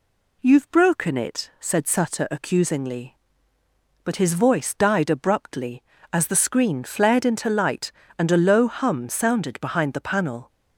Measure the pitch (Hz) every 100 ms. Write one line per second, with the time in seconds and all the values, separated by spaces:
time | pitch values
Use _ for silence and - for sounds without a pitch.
0 | _ _ _ _ 247 277 - 330 370 320
1 | 180 135 117 - - _ - 170 - -
2 | 165 - 139 147 - 180 170 151 131 123
3 | 123 _ _ _ _ _ _ _ _ _
4 | - 175 180 170 240 202 - - 202 208
5 | 151 160 185 208 - 135 123 123 _ _
6 | _ 170 - 190 - 254 240 135 123 -
7 | 208 247 247 220 226 214 175 117 - _
8 | _ - 165 175 175 208 240 - 262 143
9 | 120 - 233 240 151 - 139 - 147 -
10 | - 196 170 120 - _ _